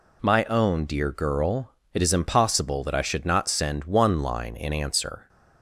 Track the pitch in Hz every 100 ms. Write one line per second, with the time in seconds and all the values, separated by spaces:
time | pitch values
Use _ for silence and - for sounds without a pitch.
0 | _ _ 104 110 - 113 110 82 73 73
1 | 71 69 78 71 80 123 127 _ _ -
2 | 87 90 78 123 113 - 69 69 67 69
3 | 67 76 87 90 - - 76 73 76 104
4 | 113 82 67 58 58 57 76 76 71 -
5 | - - - _ _ _